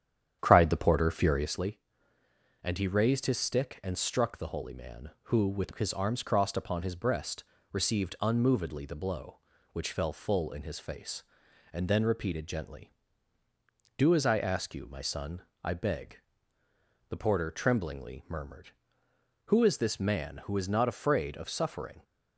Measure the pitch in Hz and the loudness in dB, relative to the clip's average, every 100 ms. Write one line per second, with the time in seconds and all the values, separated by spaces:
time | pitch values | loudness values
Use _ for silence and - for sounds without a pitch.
0 | _ _ _ _ - 92 82 82 - 76 | _ _ _ _ 8 10 10 4 4 4
1 | 82 - 90 71 73 - 95 - _ _ | 2 2 2 2 -2 -4 -6 -8 _ _
2 | _ _ _ _ _ _ - 85 95 101 | _ _ _ _ _ _ -6 -2 2 4
3 | 113 135 - 123 - 123 - - 95 90 | 4 2 0 -2 0 -2 -2 -6 -6 -4
4 | - - 117 - 80 78 64 64 62 58 | -2 0 0 -2 -6 -6 -6 -10 -12 -12
5 | 78 _ - 117 98 98 - - 101 - | -14 _ 0 2 2 0 -4 -4 -4 -2
6 | 101 120 - 104 98 - - 87 90 87 | -2 -2 0 2 2 -2 -4 -4 -2 -2
7 | 120 92 - - _ _ _ 98 - 107 | -2 -2 -6 -12 _ _ _ -2 0 0
8 | 92 - 107 117 123 123 82 76 73 76 | -2 -2 0 2 4 2 0 -6 -8 -4
9 | 92 80 50 - _ _ _ 82 - - | -4 -4 -8 -18 _ _ _ -8 -4 -2
10 | 80 - - 98 76 76 76 78 - 76 | -2 -2 0 0 0 -6 -8 -10 -10 -10
11 | - - _ _ _ _ _ 85 90 104 | -10 -14 _ _ _ _ _ -4 2 4
12 | 110 113 101 78 78 82 57 - - _ | 4 0 -2 -4 -6 -6 -8 -14 -18 _
13 | _ _ _ _ _ _ _ _ _ - | _ _ _ _ _ _ _ _ _ 2
14 | 143 170 131 110 98 92 - 71 60 69 | 4 4 4 2 2 -2 -4 -10 -10 -8
15 | - - 73 90 - _ - 87 104 73 | -6 -6 -6 -8 -12 _ -6 -2 -2 -4
16 | - - _ _ _ _ _ _ _ _ | -8 -20 _ _ _ _ _ _ _ _
17 | _ - 110 98 80 - 131 123 82 71 | _ -4 0 0 -2 0 2 2 0 -8
18 | 60 65 - 82 71 69 - _ _ _ | -10 -14 -8 -8 -8 -14 -20 _ _ _
19 | _ _ _ _ - 220 226 - 110 - | _ _ _ _ 2 4 4 2 -2 0
20 | 101 98 76 69 - 101 92 107 120 - | 0 0 -4 -10 -4 -4 0 2 2 0
21 | 143 135 73 71 69 - 160 - - 85 | 0 0 0 -8 -10 -4 -4 -4 -12 -14
22 | _ _ _ | _ _ _